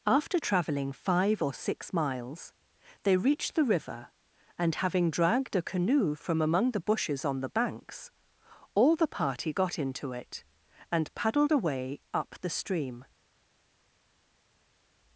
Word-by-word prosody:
After 300 +6 +3
travelling 150 - 0
five 190 +7 +1
or 140 - 0
six - - -5
miles, 140 -4 -3 0.5
they 195 -2 +5
reached 275 +10 +1
the 310 - +4
river, 150 - -2 0.5
and 170 -2 +1
having 180 -2 +1
dragged 205 +8 +2
a - - +2
canoe 185 - +1
from 160 +1 -1
among 175 +11 +3
the 210 - -2
bushes 165 -8 -1
on 135 -2 -1
the 130 - -4
banks, 235 +2 -3 0.7
all 260 +11 +6
the 325 -2 +1
party 140 +3 -2
got 185 +2 0
into 135 -2 -4
it, 125 -1 -9 0.4
and 165 -3 -1
paddled 290 +7 +2
away 145 - 0
up - - -3
the 180 - -3
stream. 135 -10 -3
175 Hz, 135 wpm, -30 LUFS, 140-215 Hz, 0.7 s, all